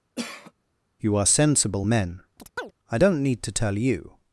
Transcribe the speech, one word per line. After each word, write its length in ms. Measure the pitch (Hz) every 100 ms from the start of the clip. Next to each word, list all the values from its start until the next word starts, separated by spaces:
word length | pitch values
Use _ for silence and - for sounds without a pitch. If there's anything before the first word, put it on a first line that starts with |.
| _ - 233 - - _ _ _ _ _
You 140 | 107 101
are 80 |
sensible 600 | 98 - 151 143 - 101
men. 380 | 98 117 90 90 _ _ - - 262 _ _
I 60 | 113
don't 260 | 190 156
need 200 | 139 120
to 100 | -
tell 260 | - 107 101
you. 380 | 127 98 - - _